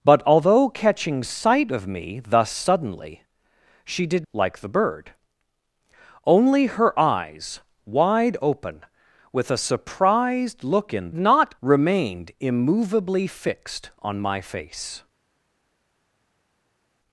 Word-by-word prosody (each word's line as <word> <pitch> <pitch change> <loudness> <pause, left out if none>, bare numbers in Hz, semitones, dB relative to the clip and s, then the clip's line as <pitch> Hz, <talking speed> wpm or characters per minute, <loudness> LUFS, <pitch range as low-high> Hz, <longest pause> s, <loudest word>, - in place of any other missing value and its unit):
But 145 +1 +7
although 190 - +6
catching 200 - -1
sight 245 - +1
of 105 -6 -5
me 95 +2 -9
thus 115 -2 +1
suddenly, 100 - -3 0.6
she 180 - -3
did 170 -1 -3
like - - -2
the - - -12
bird; - - -2 1.1
only 260 - +5
her 230 -6 +1
eyes, 90 - -1 0.2
wide 215 - +2
open, 135 - -4 0.5
with - - -3
a - - +1
surprised 240 - 0
look 200 - -1
in 95 -5 -7
not, 220 - +4
remained 140 - +1
immovably 185 - -1
fixed - - -8
on 100 0 -7
my 100 -1 -4
face. - - -11
160 Hz, 105 wpm, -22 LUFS, -, 1.1 s, But